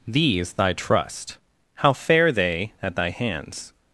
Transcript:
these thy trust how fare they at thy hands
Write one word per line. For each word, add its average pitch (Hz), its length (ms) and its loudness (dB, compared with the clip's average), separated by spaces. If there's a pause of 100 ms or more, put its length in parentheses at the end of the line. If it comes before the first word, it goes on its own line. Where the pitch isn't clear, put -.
these 113 460 0
thy 92 200 2
trust - 640 -2 (380)
how 143 180 4
fare 165 380 4
they 92 500 0
at 92 140 -4
thy 87 140 0
hands - 640 -8 (200)